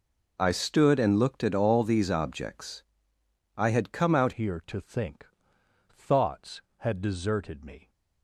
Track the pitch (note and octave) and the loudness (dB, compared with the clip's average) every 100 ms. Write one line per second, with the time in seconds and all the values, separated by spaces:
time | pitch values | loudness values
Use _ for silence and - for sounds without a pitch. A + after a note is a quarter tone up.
0 | _ _ _ - F#2 F2+ - D#3+ D3 C3+ | _ _ _ -2 0 0 -2 4 4 4
1 | G#2+ G2+ C3 _ A2+ G2 G#2 A#2 A2 A2+ | 4 4 2 _ -2 2 2 2 2 0
2 | F#2 E2+ C#2+ - A1+ - - - _ _ | 2 -2 -2 -6 -12 -12 -16 -16 _ _
3 | _ _ _ _ _ - A2+ A#2 F#2+ - | _ _ _ _ _ -2 0 0 -2 -2
4 | E3+ D#3 B2+ - G#2+ E2+ - G2+ - - | 2 2 2 -2 -6 -6 -8 -10 -6 -6
5 | F#2+ - - _ _ _ _ _ _ _ | -6 -10 -20 _ _ _ _ _ _ _
6 | - C#3 G2+ C2+ - - _ _ A#2+ F#2+ | 0 2 2 -4 -18 -20 _ _ -6 -2
7 | G#2 F#2 F#2 G#2+ F2 D2 C#2 D2 _ _ | -4 -4 -4 -4 -6 -14 -16 -18 _ _
8 | _ _ | _ _